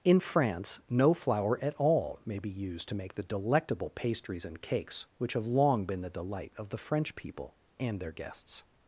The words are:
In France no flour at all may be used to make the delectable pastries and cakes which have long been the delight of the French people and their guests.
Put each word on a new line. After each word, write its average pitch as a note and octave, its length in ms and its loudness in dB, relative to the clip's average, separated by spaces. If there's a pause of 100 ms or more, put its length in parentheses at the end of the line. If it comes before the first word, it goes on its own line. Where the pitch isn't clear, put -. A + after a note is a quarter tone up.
In F3+ 160 8
France G#2+ 600 0 (100)
no C3 240 6
flour G#2+ 480 2
at C#3+ 140 -2
all C3+ 500 2
may G2+ 140 -4
be G#2 100 -6
used F#2+ 400 -6
to G#2 60 -2
make G2 180 -6
the - 80 -6
delectable G2 720 0
pastries G#2+ 540 -4
and D#2+ 140 -10
cakes - 460 -4 (120)
which A#2+ 160 -4
have A2 120 -2
long B2 400 4
been F#2 180 -4
the F2+ 60 -8
delight F2+ 480 -6
of G#2 120 -8
the G#2+ 80 -6
French - 400 -2
people - 400 -12 (240)
and A2 180 -2
their E2+ 140 -6
guests. - 500 -8 (240)